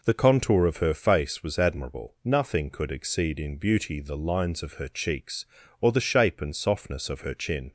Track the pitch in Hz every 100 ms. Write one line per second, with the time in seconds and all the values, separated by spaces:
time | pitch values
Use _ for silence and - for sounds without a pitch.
0 | - - 131 131 - 98 87 - 82 76
1 | - 92 69 - 82 82 87 76 64 65
2 | 57 _ 120 143 135 80 71 - 73 69
3 | - - 82 73 73 71 101 110 - 73
4 | 71 73 80 90 87 82 76 - 67 -
5 | - 71 - - - - - _ 117 117
6 | - 131 110 - 76 - - 101 - 67
7 | - 69 - 64 - 76 65